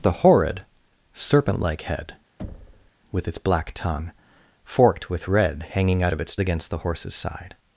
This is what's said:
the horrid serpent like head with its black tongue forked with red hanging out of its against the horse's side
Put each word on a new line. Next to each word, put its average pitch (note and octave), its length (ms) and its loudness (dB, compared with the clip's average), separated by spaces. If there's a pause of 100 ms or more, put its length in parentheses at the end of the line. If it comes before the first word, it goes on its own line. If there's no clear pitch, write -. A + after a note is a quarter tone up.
the F2+ 200 0
horrid B2 420 4 (500)
serpent - 460 2
like D#2 240 -4
head - 320 -8 (960)
with F#2 160 -2
its - 100 -6
black F2 360 0
tongue E2 380 -4 (520)
forked - 460 2
with F2 180 -6
red E2+ 440 0
hanging F#2 300 2
out F2+ 120 2
of D#2+ 80 -2
its - 200 -6
against F2 300 -2
the D#2+ 80 -4
horse's E2+ 360 -4
side - 400 -6 (220)